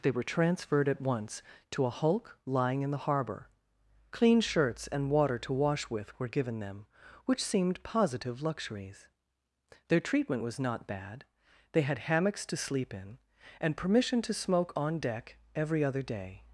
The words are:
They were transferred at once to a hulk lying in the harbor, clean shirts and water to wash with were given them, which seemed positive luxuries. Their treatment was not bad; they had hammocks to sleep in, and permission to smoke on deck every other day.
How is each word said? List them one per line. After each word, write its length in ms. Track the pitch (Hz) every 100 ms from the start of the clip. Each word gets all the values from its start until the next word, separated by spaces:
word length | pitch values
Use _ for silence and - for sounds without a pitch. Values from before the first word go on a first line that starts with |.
They 100 | 143
were 120 | 120
transferred 640 | 120 - 165 180 - 147 139
at 120 | 135
once 400 | 131 117 107 - - - _
to 140 | -
a 60 | 127
hulk 460 | - 156 208 - -
lying 360 | - 131 127 131
in 100 | 139
the 140 | 143
harbor, 440 | - 143 123 - - _ _ _ _ _ _
clean 300 | - 233 233
shirts 460 | 220 - 131 - -
and 240 | 143 139
water 260 | 147 147 120
to 140 | -
wash 360 | 131 147 147 -
with 300 | 110 104 -
were 80 | 127
given 320 | 147 123 113
them, 280 | 98 98 104 _ - -
which 180 | - 254
seemed 400 | - 202 180 180
positive 580 | - 226 185 123 123 120
luxuries. 680 | 156 151 - 104 95 98 - _ _ _ _ _ _ - _
Their 140 | 165
treatment 420 | - 285 - 123
was 180 | 117 117
not 280 | 131 113 -
bad; 380 | 98 101 123 - _ _ _ _
they 80 | 165
had 260 | 143 135 -
hammocks 380 | 160 196 202 -
to 100 | -
sleep 380 | - 135 127
in, 240 | 98 98 123 _ _ - -
and 160 | 160 151
permission 460 | 180 220 254 247
to 100 | 220
smoke 400 | 208 - 180 175
on 260 | - 151 165
deck 360 | 139 113 - - _
every 300 | - 156 160
other 180 | 143 131
day. 420 | 127 110 95 95 -